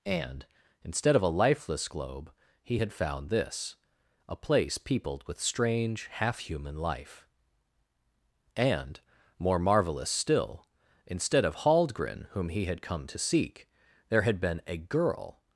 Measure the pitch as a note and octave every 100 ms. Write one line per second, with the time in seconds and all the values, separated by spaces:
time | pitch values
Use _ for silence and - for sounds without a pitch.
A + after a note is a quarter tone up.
0 | G2+ F2+ B1+ C2+ - _ _ _ F2 -
1 | D3 C#3 F2+ E2 A#2+ D3 - D2 - D2+
2 | C2 C2+ D2 _ _ _ - A#2+ G#2+ -
3 | D#2 C#2 D2 A2 - - - - _ _
4 | _ _ - - - C#3+ D2+ - - C3
5 | - C#2 - - - - A#2 A#2 A2+ A2
6 | - - A2 - - D2+ C#2+ D2+ E2 C2
7 | - - _ _ _ _ _ _ _ _
8 | _ _ _ _ _ - C3 D#2+ C2+ D#2+
9 | _ _ _ _ F2+ F2+ F2+ G#2 E2+ C#2+
10 | - - - D3 A1+ - _ _ _ _
11 | - F2+ - C#3+ F2 - D3 D#3+ E3+ -
12 | B1+ - - G2+ E2+ F#2 F2+ E2+ - E2+
13 | C#2 - - E3 D#2+ - - _ _ _
14 | _ A2 G#2 F#2+ F2+ E2 - E2+ E2 D3+
15 | E3 - F2 - _